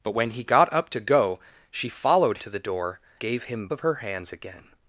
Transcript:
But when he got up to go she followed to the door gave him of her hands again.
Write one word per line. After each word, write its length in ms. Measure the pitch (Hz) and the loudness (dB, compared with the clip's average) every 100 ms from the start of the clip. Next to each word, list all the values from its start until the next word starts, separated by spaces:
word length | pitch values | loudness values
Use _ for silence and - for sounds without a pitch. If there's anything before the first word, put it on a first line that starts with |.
But 80 | 107 | -2
when 200 | 110 113 | -2 -2
he 120 | 117 | -4
got 280 | 117 127 170 | 4 6 6
up 160 | 156 - | 2 -2
to 80 | 123 | -8
go 400 | 110 143 101 92 - _ _ | 4 4 4 -2 -12 _ _
she 200 | - 120 | -10 -8
followed 500 | - 135 180 139 101 | -2 4 4 4 0
to 100 | 107 | -6
the 100 | 101 | -8
door 400 | 104 90 90 90 _ _ | -6 -4 -6 -8 _ _
gave 260 | 110 120 120 | -6 -6 -6
him 220 | 117 98 | -8 -6
of 120 | 147 | -4
her 140 | 160 143 | -2 -4
hands 360 | 107 95 90 | -6 -8 -10
again. 380 | 87 98 - - _ | -14 -16 -18 -20 _